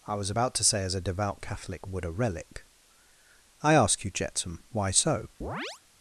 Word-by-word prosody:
I 105 - -3
was 100 0 -3
about 115 +5 0
to 110 - +3
say, 100 0 +6
as 95 +1 -2
a 95 - -3
devout 100 +2 -4
Catholic - - -10
would 95 -1 -7
a 85 - -5
relic. 100 -4 -5 1.0
I - - +6
ask - - +5
you - - -5
jetsam, 85 -2 -4
Why 100 -5 -2
so? 95 - +4
100 Hz, 180 wpm, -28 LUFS, 95-105 Hz, 1.0 s, say